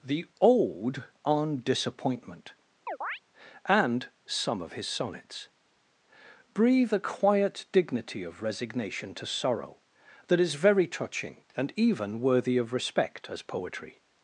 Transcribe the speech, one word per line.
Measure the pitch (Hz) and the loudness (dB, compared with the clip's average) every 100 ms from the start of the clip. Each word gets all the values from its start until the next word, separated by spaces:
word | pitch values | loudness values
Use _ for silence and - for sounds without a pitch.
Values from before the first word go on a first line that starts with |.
The | 127 147 - _ | -4 -6 -6 _
"Ode | 214 247 120 85 113 139 - _ | 6 6 2 -2 -4 -6 -12 _
on | 147 151 151 143 | 0 2 2 -2
Disappointment," | 117 131 - - - 120 - 85 - - _ _ 988 571 339 - _ _ - - - | 0 0 -2 -4 -4 -4 -10 -18 -20 -20 _ _ -12 -8 -8 -10 _ _ -20 -10 2
and | 208 139 120 - _ - | 4 4 0 -4 _ -8
some | - - 107 | -6 -4 -4
of | 80 | -6
his | - - | -8 -8
sonnets, | - 120 82 - - - _ _ _ _ _ _ - - - _ | -6 -6 -8 -14 -16 -18 _ _ _ _ _ _ -20 -20 -20 _
breathe | - 233 262 233 | 2 4 4 4
a | 202 | 0
quiet | - - 196 202 202 - - | -2 2 4 4 2 -2 2
dignity | 190 165 120 - 110 | 2 2 -4 -4 -8
of | 85 87 | -8 -6
resignation | 110 104 120 117 101 - 101 | -6 -4 -6 -4 -4 -6 -10
to | - - | -10 -8
sorrow | - 135 107 69 - _ _ - - - | -2 0 0 -4 -16 _ _ -20 -20 0
that | 175 | 2
is | 175 143 | 2 4
very | 190 202 175 | 4 6 2
touching | - 117 - 78 - _ - | -2 -8 -6 -10 -14 _ -4
and | 139 - | -4 2
even | 233 143 101 113 | 2 2 -2 0
worthy | 131 127 123 123 | 4 4 4 0
of | 117 | 0
respect | 123 - - 110 - - | -2 0 0 -2 -4 -12
as | 90 | -12
poetry. | - 110 90 - - - _ _ | -8 -8 -6 -10 -14 -20 _ _